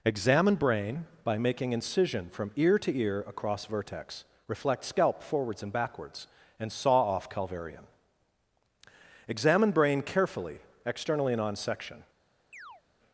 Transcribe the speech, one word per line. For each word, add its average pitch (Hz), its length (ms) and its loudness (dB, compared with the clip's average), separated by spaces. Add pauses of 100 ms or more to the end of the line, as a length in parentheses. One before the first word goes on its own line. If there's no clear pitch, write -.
Examine 127 520 4
brain 127 500 0 (200)
by 107 120 0
making 123 360 0
incision 117 560 0
from 104 260 -6
ear 170 220 4
to 165 180 -2
ear 101 320 0
across 104 380 -4
vertex, 98 580 -8 (240)
reflect 123 380 -2
scalp 156 360 2
forwards 131 400 -4
and 98 120 -8
backwards, 113 520 -6 (320)
and 110 140 -6
saw 127 380 4
off 92 180 -2
calvarium. 87 580 -8 (1400)
Examine 156 440 4
brain 143 300 4
carefully 98 580 -2 (260)
externally 135 480 0
and 113 80 0
on 104 140 -2
section. - 480 -8 (1080)